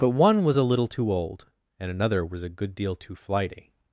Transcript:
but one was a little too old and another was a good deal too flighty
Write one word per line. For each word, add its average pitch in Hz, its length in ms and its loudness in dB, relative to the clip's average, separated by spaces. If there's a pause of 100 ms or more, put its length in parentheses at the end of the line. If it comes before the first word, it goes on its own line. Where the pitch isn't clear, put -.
but 127 80 4
one 190 340 4
was 147 140 2
a 139 80 4
little 123 240 2
too 110 240 -2
old 87 360 -4 (300)
and 90 140 -8
another 95 340 0
was 87 200 -8
a 87 40 -8
good 95 240 -8
deal 95 220 -4
too - 220 -16
flighty - 560 -4 (200)